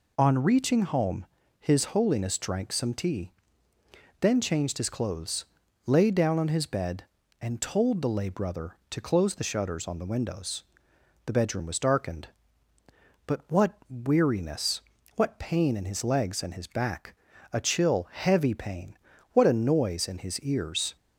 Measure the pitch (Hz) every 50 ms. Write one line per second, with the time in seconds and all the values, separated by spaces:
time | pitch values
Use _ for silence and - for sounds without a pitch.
0 | _ _ _ - 139 139 135 131 127 180 247 262 254 - 254 233 202 - - 135
1 | 107 92 90 95 95 _ _ _ _ _ _ _ - - 147 139 - - - 196
2 | 233 220 151 107 95 95 - - - - 92 92 95 - - - - 120 117 -
3 | - 180 151 98 87 87 _ _ _ _ _ _ _ _ _ _ _ _ - -
4 | - _ _ _ - 202 247 254 226 - 170 151 147 139 - - 120 - - -
5 | 120 107 87 82 82 - - - - _ _ _ _ _ _ _ _ - 131 156
6 | 196 220 196 185 165 156 160 160 160 156 156 165 151 - - 98 92 90 90 95
7 | - _ _ _ _ _ _ _ - 117 117 113 - - - 196 233 254 240 180
8 | 143 123 110 101 98 98 92 - 101 90 90 85 80 87 - _ _ _ - -
9 | - - 165 170 190 202 - - 156 - - 107 98 92 85 82 - 90 85 85
10 | 87 92 110 123 120 - - - - - - - _ _ _ _ _ _ _ _
11 | _ _ _ _ _ - 110 120 113 110 - 95 82 82 85 - - 131 135 135
12 | - - 82 78 - - _ _ _ _ _ _ _ _ _ _ _ - _ _
13 | _ _ _ _ _ - 185 - _ _ 156 185 208 185 - _ - _ 131 120
14 | 120 131 147 165 165 143 117 98 87 78 76 - - - - - _ _ _ _
15 | _ _ _ - 226 214 - _ - - 165 170 170 147 117 104 92 95 98 -
16 | - 117 131 139 113 92 90 - - 90 85 95 87 - _ 113 123 120 82 -
17 | _ - _ _ _ _ _ - - - - 120 - - - - 175 170 127 92
18 | 85 - - - - 180 190 180 147 127 107 - - 104 95 90 87 - - _
19 | _ _ _ - _ _ _ 247 254 170 120 113 113 131 156 160 127 98 85 85
20 | - - 95 90 - 95 - - - 139 139 123 85 78 87 - - - - _
21 | _ _ _